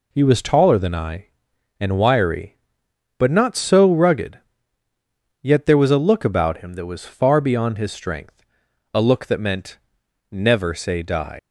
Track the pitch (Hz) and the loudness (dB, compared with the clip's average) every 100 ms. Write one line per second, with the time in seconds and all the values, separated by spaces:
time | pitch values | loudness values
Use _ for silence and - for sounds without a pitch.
0 | _ 143 139 120 - 143 185 110 90 85 | _ 0 2 2 2 2 4 2 0 -6
1 | 80 85 - _ _ _ _ _ 98 95 | -8 -10 -16 _ _ _ _ _ -4 0
2 | 113 131 90 82 90 _ _ _ _ _ | 2 2 0 -4 -10 _ _ _ _ _
3 | _ _ 127 175 247 - - 190 196 165 | _ _ 0 2 0 -4 2 4 4 4
4 | 175 135 90 - _ _ _ _ _ _ | 2 0 -6 -16 _ _ _ _ _ _
5 | _ _ _ _ 127 147 - 147 139 143 | _ _ _ _ 0 0 4 4 4 2
6 | 165 226 113 92 82 82 90 90 87 87 | 2 0 0 0 -2 -4 -12 -12 -10 -12
7 | - _ 131 151 139 120 117 104 104 - | -14 _ 2 2 0 -2 -2 -4 -8 -8
8 | - 78 - _ _ _ _ _ _ 107 | -8 -8 -12 _ _ _ _ _ _ 0
9 | 113 127 - 82 104 95 - - _ _ | 2 0 -2 -4 -4 -6 -10 -20 _ _
10 | _ _ _ 98 110 117 87 82 - 87 | _ _ _ -4 0 0 -2 -6 -6 -6
11 | 82 85 73 67 _ | -6 -6 -8 -14 _